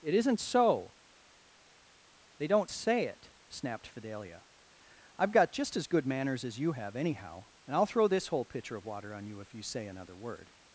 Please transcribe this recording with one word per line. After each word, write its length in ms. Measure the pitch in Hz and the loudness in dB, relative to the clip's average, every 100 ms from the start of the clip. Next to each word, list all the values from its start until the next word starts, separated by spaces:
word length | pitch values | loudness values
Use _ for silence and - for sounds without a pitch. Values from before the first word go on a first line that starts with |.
"It 140 | - | 2
isn't 240 | 190 247 226 | 2 4 0
so! 540 | - 247 233 120 90 - - - - - - - - - - - - - - - | 4 6 6 4 -2 -16 -20 -20 -20 -20 -20 -20 -20 -20 -20 -20 -20 -20 -20 -8
They 100 | 151 | 2
don't 240 | 208 180 | 2 2
say 360 | - 220 233 | -2 2 2
it!" 260 | 131 - - - - | 0 -6 -20 -20 -18
snapped 380 | - 131 113 - | -8 -6 -6 -10
Fidelia. 600 | - 110 107 95 85 - - - - - - - - | -14 -10 -8 -10 -14 -20 -20 -20 -20 -20 -20 -20 -2
"I've 140 | 196 | 4
got 200 | 214 175 | 6 6
just 240 | - 285 - | 2 -2 -2
as 100 | 151 | 2
good 200 | 170 135 | 2 2
manners 360 | 135 135 127 | 0 0 -2
as 160 | 127 113 | -4 -2
you 140 | 160 | -2
have, 240 | 127 101 117 | -2 -6 -2
anyhow, 500 | 165 127 92 85 - - - | -2 -2 -8 -14 -18 -20 -2
and 100 | 156 | 2
I'll 100 | |
throw 220 | 202 240 214 | 2 4 4
this 220 | 190 - | 4 0
whole 160 | 151 | -2
pitcher 320 | 120 127 - 110 | -2 -8 -8 -10
of 80 | |
water 280 | 101 104 104 | -8 -10 -10
on 140 | 104 104 | -10 -10
you 140 | 101 | -12
if 120 | 101 | -14
you 100 | 113 | -12
say 260 | 104 123 104 | -8 -8 -8
another 260 | 92 92 | -12 -14
word." 380 | 90 117 85 87 - - | -12 -10 -10 -14 -20 -20